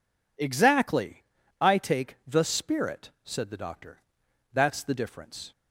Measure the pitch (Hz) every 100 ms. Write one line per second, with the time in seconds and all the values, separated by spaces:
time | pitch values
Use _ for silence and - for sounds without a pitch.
0 | _ _ _ - 147 127 247 285 - 143
1 | 92 - _ _ _ _ 180 196 - 135
2 | 131 - - 151 160 - - 311 101 -
3 | - _ - - 104 101 92 82 82 -
4 | _ _ _ _ _ 127 139 - - 131
5 | 110 - 80 - - _ _